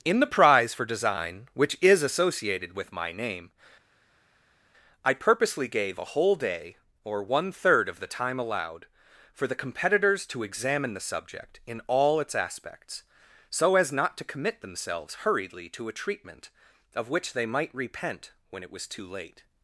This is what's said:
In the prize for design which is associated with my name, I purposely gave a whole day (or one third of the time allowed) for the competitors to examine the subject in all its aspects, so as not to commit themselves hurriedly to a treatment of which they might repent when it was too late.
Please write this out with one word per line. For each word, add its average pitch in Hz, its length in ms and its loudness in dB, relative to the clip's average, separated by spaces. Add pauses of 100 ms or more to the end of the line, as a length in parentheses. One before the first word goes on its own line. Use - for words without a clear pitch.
In 190 160 2
the 285 80 6
prize 139 460 8
for 123 140 -4
design 101 680 -4
which 143 260 2
is 185 220 8
associated 98 720 -2
with 95 160 -8
my 85 180 -6
name, 92 400 -8 (1500)
I 131 100 2
purposely 151 540 2
gave 101 320 -2
a 90 120 -8
whole 185 260 4
day 87 400 -4 (260)
(or 104 180 -4
one 143 300 -2
third 127 380 4
of 90 100 -12
the 92 80 -10
time 127 320 -4
allowed) 87 480 -6 (460)
for 131 160 -2
the 131 100 -4
competitors 190 680 0
to 117 180 -6
examine 127 480 -2
the 95 160 -8
subject - 580 -10
in 113 220 -10
all 143 320 4
its - 120 -6
aspects, - 680 -8 (480)
so 185 240 4
as 175 160 4
not 143 280 -2
to - 120 -12
commit 156 300 -6
themselves 85 540 -8
hurriedly 92 560 -4
to 113 180 -8
a - 120 -10
treatment 90 500 -8 (440)
of 113 140 -4
which 165 240 -2
they 117 140 -2
might 123 280 -4
repent 127 560 -8 (200)
when 92 120 -12
it 90 80 -16
was 92 160 -12
too - 180 -12
late. 90 380 -12 (200)